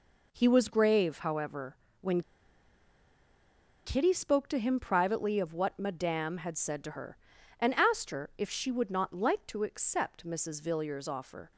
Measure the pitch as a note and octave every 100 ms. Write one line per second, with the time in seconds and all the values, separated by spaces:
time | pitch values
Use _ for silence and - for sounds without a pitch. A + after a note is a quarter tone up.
0 | _ _ _ - A#3+ B3+ A3 A3 G#3+ G#3+
1 | F3 - E3 D#3 D3+ C#3+ C3 - _ _
2 | F#3 F3 E3+ _ _ _ _ _ _ _
3 | _ _ _ _ _ _ _ _ - B3+
4 | F4 F4+ - C#4 - C#4 A3+ B3+ - F3+
5 | F#3+ A3 G#3 G#3 E3 E3 F#3+ - G3 E3+
6 | F3 D#3+ D#3 F3 E3+ D#3+ - D3 D3+ D3
7 | B2+ - _ - - - A#3+ - G#4 A4
8 | - C#3 C#3+ - G3+ - C4+ B3 G#3 F#3
9 | F#3+ F3+ A3+ G#4+ - G#3+ G#3 - - F4+
10 | - - E3 E3 E3 D3 D#3+ D#3+ D3+ C#3
11 | C#3 C3+ - - E2+